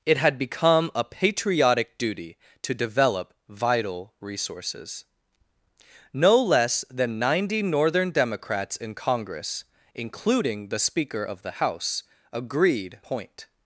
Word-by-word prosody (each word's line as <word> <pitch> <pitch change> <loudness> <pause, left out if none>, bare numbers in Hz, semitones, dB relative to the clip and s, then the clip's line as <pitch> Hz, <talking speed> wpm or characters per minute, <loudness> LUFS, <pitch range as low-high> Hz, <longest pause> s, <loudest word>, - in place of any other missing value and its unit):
It 160 - +5
had 135 - +4
become 165 +5 +3
a 120 - +1
patriotic 165 - +2
duty 100 -8 -5 0.3
to - - -2
develop 120 -5 +1
vital 105 -3 -2
resources. 100 0 -7 1.1
No 190 - +6
less 120 - +3
than 125 -3 -2
ninety 190 - +1
Northern 180 0 +2
Democrats 105 - -1
in 110 -2 -10
Congress, 120 -5 -3 0.3
including 115 - -2
the - - -3
Speaker 130 - 0
of 100 -3 -8
the - - -7
House, - - -2 0.3
agreed 120 - 0
point. - - -9
125 Hz, 115 wpm, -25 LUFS, 110-165 Hz, 1.1 s, No